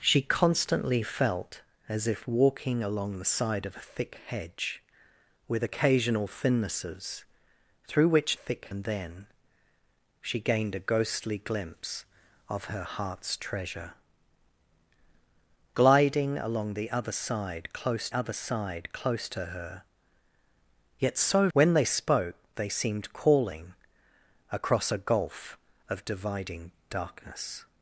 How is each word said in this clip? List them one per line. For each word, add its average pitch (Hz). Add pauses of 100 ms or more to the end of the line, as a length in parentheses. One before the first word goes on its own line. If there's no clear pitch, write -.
She 139
constantly 156
felt 101 (260)
as 110
if 110
walking 123
along 101
the 90
side 107
of 95
a -
thick -
hedge, - (680)
with 113
occasional 117
thinnesses 98 (640)
through 151
which -
thick -
and 98
then 95 (960)
she -
gained 110
a 95
ghostly 110
glimpse - (420)
of 101
her 101
heart's -
treasure 90 (1800)
gliding 139
along 110
the 107
other 117
side 95
close -
other 120
side 98
close -
to 92
her, 87 (1120)
yet 131
so 196
when 165
they 139
spoke, 101 (200)
they 104
seemed 107
calling 92 (760)
across -
a 110
gulf 98 (320)
of 98
dividing 95 (180)
darkness. - (160)